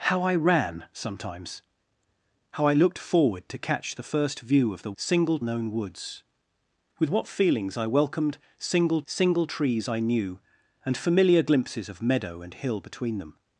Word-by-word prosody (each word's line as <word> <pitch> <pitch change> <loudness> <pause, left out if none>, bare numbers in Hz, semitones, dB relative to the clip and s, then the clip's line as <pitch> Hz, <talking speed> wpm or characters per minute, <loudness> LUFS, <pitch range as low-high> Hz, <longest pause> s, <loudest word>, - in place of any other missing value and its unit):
How 185 0 +3
I 185 0 +2
ran 155 - +2
sometimes! - - -9 0.9
How 150 - 0
I 145 - +5
looked 175 +5 +4
forward 125 - +1
to - - -9
catch - - -3
the - - -10
first 145 -2 -2
view 125 -3 +3
of 90 - -13
the 105 - -7
single 165 -3 +2
known 115 -1 -3
woods! 105 -4 -7 0.8
With 160 - +2
what 215 +7 0
feelings 110 - +1
I 115 -2 -2
welcomed 145 +3 +1 0.2
single 170 -3 +2
single 175 -2 +2
trees 130 -7 -1
I 115 -2 -2
knew, 115 -5 -1 0.5
and 130 -1 -1
familiar 175 +1 +5
glimpses 130 -7 0
of 100 -1 -13
meadow 115 -9 -1
and 90 0 -13
hill 115 -5 -4
between 115 -4 -6
them! 80 -5 -12
135 Hz, 165 wpm, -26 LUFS, 110-165 Hz, 0.9 s, I